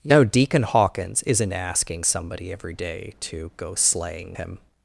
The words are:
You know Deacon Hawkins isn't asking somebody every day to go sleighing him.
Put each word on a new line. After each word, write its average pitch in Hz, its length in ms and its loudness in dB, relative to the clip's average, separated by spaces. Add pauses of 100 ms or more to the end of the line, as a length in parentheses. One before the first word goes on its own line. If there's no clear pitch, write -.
You 147 60 -10
know 147 140 10
Deacon 127 400 4
Hawkins 98 640 2
isn't 107 260 0
asking 90 520 -4
somebody 87 500 -4
every 85 200 -10
day 82 460 -10
to 82 380 -10
go 90 180 -10
sleighing 87 640 -2
him. 90 240 -10 (260)